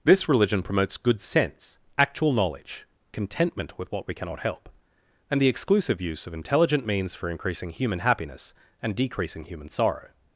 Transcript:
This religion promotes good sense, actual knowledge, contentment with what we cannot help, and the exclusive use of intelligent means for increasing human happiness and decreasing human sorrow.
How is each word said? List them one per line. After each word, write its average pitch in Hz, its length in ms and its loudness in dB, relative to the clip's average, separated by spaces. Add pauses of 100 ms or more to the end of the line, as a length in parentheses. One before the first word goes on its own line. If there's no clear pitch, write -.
This - 240 6
religion 104 360 4
promotes 98 340 0
good 117 240 2
sense, - 560 -2 (180)
actual 147 380 2
knowledge, 90 540 -2 (240)
contentment - 680 -4
with 95 140 -8
what 101 160 -6
we 92 80 -6
cannot 87 240 -8
help, - 280 -6 (640)
and 139 100 0
the 135 80 6
exclusive 127 540 2
use 80 240 -4
of 82 80 -8
intelligent 139 540 0
means 98 260 0
for - 160 -6
increasing 85 400 -4
human 98 300 -2
happiness 87 560 -2 (260)
and 110 140 -2
decreasing 104 500 -4
human 76 240 -12
sorrow. - 380 0 (280)